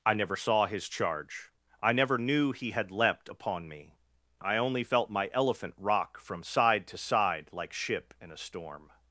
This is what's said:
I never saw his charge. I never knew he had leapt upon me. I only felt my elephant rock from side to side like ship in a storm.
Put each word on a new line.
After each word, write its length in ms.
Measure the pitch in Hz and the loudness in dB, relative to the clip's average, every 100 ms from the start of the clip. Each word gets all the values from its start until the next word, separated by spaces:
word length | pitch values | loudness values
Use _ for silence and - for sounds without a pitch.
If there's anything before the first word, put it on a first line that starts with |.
I 80 | 110 | 2
never 220 | 107 95 | 2 0
saw 300 | 98 - 110 | 0 2 2
his 240 | 98 101 - | 2 -2 -6
charge. 600 | - 95 78 73 - - _ _ _ | -2 -2 -2 -8 -14 -16 _ _ _
I 120 | 110 | 2
never 240 | 123 135 123 | 2 2 2
knew 340 | 120 147 143 | 2 2 2
he 200 | 123 120 | -2 -4
had 200 | 113 95 | -4 -4
leapt 380 | 95 113 90 - | 2 2 2 -10
upon 420 | - 107 90 82 | -8 -6 -4 -8
me. 260 | 76 78 _ _ _ _ _ | -14 -16 _ _ _ _ _
I 160 | 95 110 | -2 0
only 280 | 127 127 | 2 0
felt 260 | 117 123 110 | 2 2 2
my 220 | 101 101 | -2 0
elephant 400 | 127 135 113 87 - | 2 2 0 -6 -4
rock 400 | 98 104 85 - | 2 2 2 -10
from 240 | - 87 | -12 -10
side 440 | 85 - 117 107 90 | -2 4 4 4 -2
to 80 | - | -12
side 520 | - 113 98 80 76 | 0 2 2 0 -8
like 220 | 87 - | -10 -8
ship 400 | - - 98 - - | -8 -4 -4 -6 -20
in 100 | 87 | -16
a 60 | 80 | -14
storm. 540 | - 92 80 73 76 _ _ | -12 -10 -10 -14 -18 _ _